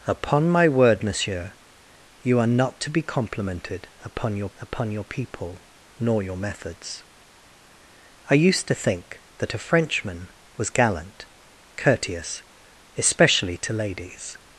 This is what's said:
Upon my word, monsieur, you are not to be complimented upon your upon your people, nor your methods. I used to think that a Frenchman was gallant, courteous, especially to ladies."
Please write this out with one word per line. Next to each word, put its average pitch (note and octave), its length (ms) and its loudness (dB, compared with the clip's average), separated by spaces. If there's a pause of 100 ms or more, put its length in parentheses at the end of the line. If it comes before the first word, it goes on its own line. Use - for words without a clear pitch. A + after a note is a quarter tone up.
Upon D3 420 2
my E3+ 180 6
word, B2+ 360 6
monsieur, F#2+ 500 -4 (680)
you B2 160 4
are A#2 80 4
not B2 340 2
to - 80 -6
be D#3 120 0
complimented F#2+ 880 -6 (160)
upon G#2+ 320 -4
your G2+ 140 -4 (100)
upon A2 300 -6
your G#2 140 -6
people, G2 560 -8 (400)
nor A2+ 240 2
your F#2 140 -6
methods. - 680 -10 (1300)
I C#3+ 60 6
used F3 340 4
to C3+ 60 2
think - 460 -4 (180)
that - 140 -4
a A2+ 40 -6
Frenchman G2+ 720 -2 (280)
was A2 120 -4
gallant, G2 560 0 (500)
courteous, - 680 0 (540)
especially G2 640 2
to - 140 -6
ladies." G2 640 -8 (220)